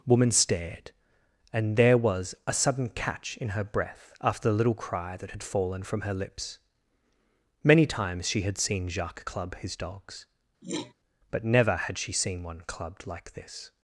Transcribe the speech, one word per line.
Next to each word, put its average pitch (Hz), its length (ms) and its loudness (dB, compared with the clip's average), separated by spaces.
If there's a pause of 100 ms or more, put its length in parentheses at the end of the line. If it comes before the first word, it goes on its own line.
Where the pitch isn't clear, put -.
woman 120 260 6
stared, - 600 0 (600)
and 110 240 0
there 120 200 8
was 95 380 0 (120)
a 110 60 -2
sudden 131 360 0
catch - 480 -6
in 117 120 -4
her 101 140 -2
breath - 580 -4
after - 280 2
the 107 60 4
little 113 180 4
cry 92 440 -6
that - 140 -12
had 104 120 -12
fallen 95 400 -2
from 107 180 -4
her 104 120 -4
lips. - 460 -8 (1040)
Many 151 220 8
times 90 420 -4
she 110 140 0
had 98 160 -2
seen 92 320 -2
Jacques 85 380 -8
club 92 320 -8
his - 180 -10
dogs, - 520 -12 (1040)
but 113 140 -6
never 113 320 4
had - 200 -6
she - 160 -8
seen 90 300 -4
one 87 240 -10
clubbed - 400 -12
like - 260 -12
this. - 380 -16 (180)